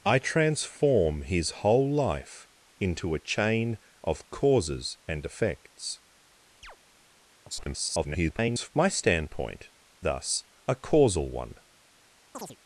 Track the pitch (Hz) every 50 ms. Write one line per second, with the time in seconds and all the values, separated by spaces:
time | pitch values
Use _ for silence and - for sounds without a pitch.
0 | _ 101 117 135 - - - 160 156 156 151 - - - - - 151 143 131 107
1 | 85 78 76 76 71 69 95 85 82 - - - - 104 113 131 139 139 143 147
2 | 135 104 73 69 67 - - - - _ _ _ _ _ _ _ 101 92 85 -
3 | - 82 78 76 _ - - - 104 110 113 113 113 117 113 - _ _ _ _
4 | - - 80 - - _ - - - 139 135 120 82 78 69 64 - - - _
5 | _ - 80 73 67 71 - - 113 101 - - _ - _ - - - - -
6 | _ _ _ _ _ _ _ _ _ _ _ _ - - - _ _ _ _ _
7 | _ _ _ _ _ _ _ _ _ - - - - 71 71 - - - - 85
8 | 78 69 76 90 85 78 - - 117 117 120 120 - - _ 147 170 196 - -
9 | - 113 87 80 78 - - - 67 55 50 50 - - _ _ _ _ _ _
10 | - 80 69 64 - - - - - _ _ _ _ - 131 - - - - 156
11 | 143 117 87 80 71 65 64 62 62 58 62 - _ _ _ _ _ _ _ _
12 | _ _ _ _ _ _ _ - 214 - - _ _